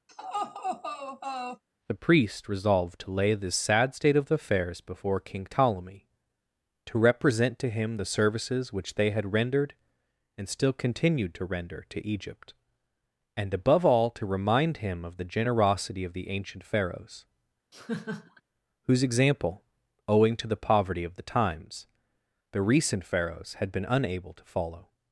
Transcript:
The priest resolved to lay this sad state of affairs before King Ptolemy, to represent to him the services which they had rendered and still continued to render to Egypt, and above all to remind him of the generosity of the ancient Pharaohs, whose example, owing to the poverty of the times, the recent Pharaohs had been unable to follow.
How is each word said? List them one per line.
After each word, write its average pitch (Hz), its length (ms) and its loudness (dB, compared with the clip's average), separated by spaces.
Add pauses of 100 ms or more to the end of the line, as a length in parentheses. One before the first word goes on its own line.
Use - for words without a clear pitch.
(1900)
The 110 60 -4
priest - 540 2
resolved 95 520 0
to 95 100 -12
lay 101 240 2
this 98 200 -4
sad 117 400 2
state 147 220 4
of 143 140 0
affairs 90 500 -2
before 95 400 -2
King 95 240 -10
Ptolemy, 98 640 0 (800)
to - 120 -2
represent 120 600 4
to 127 120 -2
him 110 260 -2
the 98 80 -4
services 113 680 0
which 95 220 -6
they 104 160 2
had 101 220 -2
rendered 127 420 0 (640)
and 101 120 -8
still 135 240 0
continued 127 600 0
to 92 100 -6
render 87 460 -6
to - 160 -8
Egypt, - 480 -8 (840)
and 98 160 -2
above 143 320 4
all 117 260 6
to - 140 -8
remind 107 540 0
him 87 260 -6
of 85 120 -12
the 92 80 -6
generosity 101 800 0
of 87 80 -8
the 90 160 -8
ancient 98 360 -8
Pharaohs, - 640 -4 (1600)
whose 127 200 2
example, 127 600 0 (460)
owing 110 280 6
to - 100 -10
the 107 100 -2
poverty 92 480 0
of 87 100 -10
the - 80 -14
times, 82 640 -4 (640)
the 101 100 -2
recent 110 440 2
Pharaohs 85 500 -4
had 98 160 -4
been 98 140 -4
unable 92 480 -2
to - 120 -20
follow. 85 440 -6 (220)